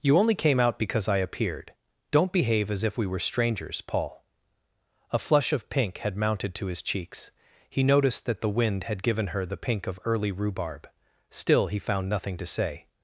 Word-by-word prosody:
You 140 +2 +6
only 220 +4 +5
came 145 -7 +3
out 120 -1 +3
because 110 -1 0
I 100 -2 +3
appeared; 95 -1 -3 0.4
don't 170 +5 +4
behave 115 - +2
as 100 0 +1
if 110 -2 -1
we 115 - 0
were 95 -1 -3
strangers, 115 +4 0
Paul." - - -4 0.9
A - - +1
flush 150 -1 +3
of 140 -6 -1
pink 120 -10 -1
had 105 -2 -4
mounted 105 -3 -1
to 95 +1 -4
his 90 -2 0
cheeks. 90 -3 -4 0.4
He 135 - 0
noticed 135 -2 +4
that 120 -5 -2
the 110 - 0
wind 105 -3 0
had 110 -4 -5
given 110 -2 +1
her 95 0 -3
the 90 - -6
pink 115 -6 -3
of 95 0 -6
early 110 -3 0
rhubarb. 100 +1 -5 0.4
Still - - +4
he 105 - -3
found 95 -2 -2
nothing 95 -2 -3
to - - -6
say. - - +1
105 Hz, 200 wpm, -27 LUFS, 95-120 Hz, 0.9 s, You